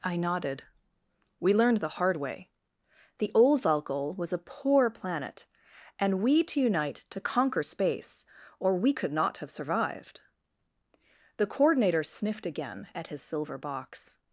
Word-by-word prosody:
I 185 -1 -2
nodded. 175 -5 -3 0.8
"We 190 - +4
learned 230 +2 +5
the 155 -7 -5
hard 180 -1 +2
way. 155 +6 -8 0.7
The 210 - -2
old 265 +4 +7
Valgol 150 - -1
was 175 -1 +1
a - - 0
poor 275 +7 +2
planet 180 -9 -7 0.5
and 195 0 0
we 295 +7 +5
to 305 -3 -1
unite 170 - 0
to 195 - -5
conquer 255 +5 +1
space - - +1 0.3
or 190 0 +2
we 250 +10 +2
could - - -4
not - - -1
have - - -5
survived." - - -3 1.2
The 210 - +1
Coordinator 235 - +3
sniffed 215 +6 +1
again 155 -6 -7
at 170 -2 -8
his 150 - -1
silver 155 -1 0
box. 140 -3 -5
185 Hz, 145 wpm, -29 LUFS, 155-235 Hz, 1.2 s, old